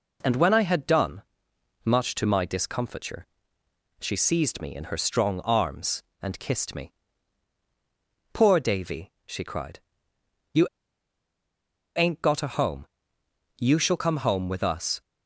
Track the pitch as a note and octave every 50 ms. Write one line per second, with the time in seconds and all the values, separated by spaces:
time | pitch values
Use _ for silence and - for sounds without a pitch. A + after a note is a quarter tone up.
0 | _ _ _ _ - B2+ A#2+ B2+ E3 F#3 G#3+ A3+ G#3+ E3 F3+ D#3+ - - D#3+ D#3
1 | G2+ C#2+ D2+ G#2 - _ _ _ _ _ _ _ _ _ _ _ _ A2+ A#2 B2+
2 | B2 - - - A2 G#2 G2+ F#2+ F2+ F#2 - F#2 - - - - B2 A#2 - -
3 | - - - - - _ _ _ _ _ _ _ _ _ _ _ _ _ _ _
4 | - - G#2 - - - E3 E3+ D#3 - - - D#2+ C#2+ - C#2+ D#2 - E2+ E2
5 | - - - B2 G#2 G2+ F#2+ F2+ - A2+ A#2 A2 F#2 D2 C2+ - - - - -
6 | _ _ _ _ - G2 F#2 - - - B2+ - - - - C#2+ C#2 - _ _
7 | _ _ _ _ _ _ _ _ _ _ _ _ _ _ _ _ _ _ _ _
8 | _ _ _ _ _ _ _ - A3+ G#3 F#3+ D#3+ B2+ A#2 G2+ F#2+ F2+ - D#2+ D2+
9 | F2+ - _ _ _ - - - - - - E2 C#2 - - - _ _ _ _
10 | _ _ _ _ _ _ _ _ _ _ _ D3+ E3+ - _ _ _ _ _ _
11 | _ _ _ _ _ _ _ _ _ _ _ _ _ _ _ _ _ _ _ E3
12 | E3+ F3 D#3+ _ - D#3 D3 - - B2+ - - C3+ F#2 D2 C2+ C#2 _ _ _
13 | _ _ _ _ _ _ _ _ _ _ _ _ - B2 D3 D#3+ - - F3+ -
14 | - E3 D#3+ C#3+ B2 B2 G2+ F#2+ F#2 F2+ F#2+ F#2 G#2+ F#2 D#2 - - - - -
15 | _ _ _ _ _